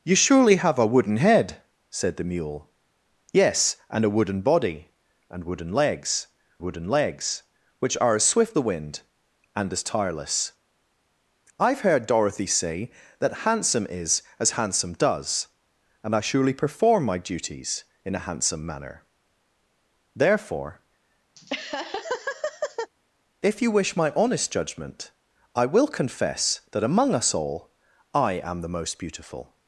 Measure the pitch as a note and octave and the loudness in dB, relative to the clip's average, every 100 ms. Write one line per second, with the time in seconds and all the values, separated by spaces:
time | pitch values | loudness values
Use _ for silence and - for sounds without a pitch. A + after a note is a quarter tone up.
0 | D#3 F#3 - C4+ A#3+ F#3+ F3+ C3 A2 B2 | 2 2 8 8 8 6 4 4 6 6
1 | G#2 G#2+ F#3 A3+ F#2 - _ _ _ - | 4 4 6 6 4 -8 _ _ _ -4
2 | F#2+ E2 F2 F2 D2+ D2 - _ _ _ | -2 -2 -4 -2 -4 -8 -14 _ _ _
3 | _ _ _ F#3 E3 - - - _ A2 | _ _ _ 4 4 2 -2 -4 _ 0
4 | A2 G#2 G2+ G2 G#2+ E3+ G2+ D2+ - _ | 2 2 0 0 2 2 2 -6 -16 _
5 | _ _ _ F2+ E2+ F2 E2+ A2 D3 D#2 | _ _ _ -12 -8 -6 -2 0 0 -2
6 | - - - _ _ _ F2 E2+ E2+ C#3+ | -4 -6 -8 _ _ _ -8 -8 -2 0
7 | A#2 C#2+ - - _ _ _ _ B2+ - | 0 -4 -8 -10 _ _ _ _ -4 0
8 | A#2+ A2 - A#3 A3 D#3+ A#2 E2+ D2+ - | 2 4 4 4 2 2 0 -2 -6 -14
9 | _ _ _ _ _ G#2 G2 F2+ - A2 | _ _ _ _ _ -6 -4 -4 -4 -2
10 | F#2+ D#2 C#2+ - - _ _ _ _ _ | -2 -4 -6 -6 -6 _ _ _ _ _
11 | _ _ _ _ _ - G#3+ C4 G#3 D3 | _ _ _ _ _ -2 0 2 2 2
12 | A2+ A#2 G2+ - G2 - E2+ E2 A2+ - | 2 2 2 0 -2 -2 -2 -6 -8 -14
13 | - _ C#3 - A3 A3+ - A#2+ G2+ F2+ | -20 _ -4 0 0 0 0 -2 -2 -6
14 | E2+ - - _ A2+ - G#2+ - F2 F2 | -2 -4 -4 _ -2 0 -2 -2 -6 0
15 | D3 D#2+ C#2+ - - _ _ _ _ _ | 0 0 -4 -6 -8 _ _ _ _ _
16 | G#2+ A2 - C#3 C3+ C3 D3 - A3+ A3 | -2 -2 0 2 2 0 -4 2 2 4
17 | A#2+ F2+ - F2 - C#2+ B1+ - - _ | 2 -2 -4 -8 -8 -10 -8 -10 -10 _
18 | G2 F#2+ F#2+ E2 - E2 E2 C#2+ C2+ - | -6 -6 -6 -4 -4 -4 -8 -10 -14 -18
19 | _ _ _ _ _ _ _ _ _ _ | _ _ _ _ _ _ _ _ _ _
20 | _ A2 D#3 G#3 - D2+ C#2 - _ _ | _ 2 2 2 -2 -8 -8 -12 _ _
21 | _ _ _ - - C#4 - C#4 E4 G4+ | _ _ _ -20 -12 -10 -8 -10 -8 -10
22 | E5 A#4+ - B4+ D5 D#5+ D5+ - A4+ _ | -8 -6 -6 -6 -8 -6 -6 -6 -10 _
23 | _ _ _ _ F#3+ G#3 A#3 G#3 F#3+ - | _ _ _ _ -2 0 2 2 0 0
24 | D#3 D#3 A#3 E3+ - F#2+ D#2+ - D2 - | 0 2 0 0 -2 -4 -4 -8 -12 -12
25 | - _ _ _ _ - B2+ F#3+ C#4+ - | -18 _ _ _ _ -2 2 4 2 0
26 | C#3 - E2+ C2+ - - _ G#2+ A2+ F#3+ | -4 -2 -4 -2 -4 -4 _ -2 2 2
27 | C#4 C#3 - F2+ D2 D2+ - _ _ _ | 2 2 0 -2 -4 -8 -12 _ _ _
28 | _ D3 A#2 F2+ D#2 F2 E2+ F2 D#2+ - | _ 0 0 -2 -4 -6 -6 -6 -6 -8
29 | E2+ - - C2+ B1 _ | -10 -10 -14 -14 -14 _